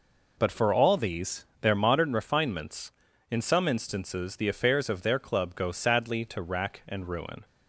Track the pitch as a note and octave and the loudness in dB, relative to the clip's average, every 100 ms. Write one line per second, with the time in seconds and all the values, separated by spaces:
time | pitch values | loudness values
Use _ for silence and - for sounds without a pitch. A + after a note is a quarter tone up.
0 | _ _ _ _ G#2+ - G#2+ G2+ D3+ G3 | _ _ _ _ -2 2 2 6 4 4
1 | G#2+ E2 F#2 - - _ A2 G2+ A2 C#3 | 0 -2 -6 -8 -14 _ 2 4 4 4
2 | D#3+ A2+ - D3+ D3+ F2 D#2+ - - _ | 2 0 0 0 0 -4 -8 -12 -14 _
3 | _ _ _ A2+ - F3 F3+ A#2 - G2+ | _ _ _ -4 2 2 2 -2 -4 -6
4 | F2+ F#2 F2+ - G#2+ - B2+ C#3+ C3 F#2+ | -6 -6 -6 -2 -2 2 2 2 0 -2
5 | G#2+ C3 - G#2+ F2+ - F2+ - A#2+ A#2+ | 0 -2 0 -2 -2 -4 -6 -2 2 2
6 | A2+ A2+ A2+ - E2+ F2+ G2 - - G2 | 0 -6 -4 -8 -4 -4 -4 -8 -10 -8
7 | F2+ E2+ - - - _ | -6 -6 -8 -12 -18 _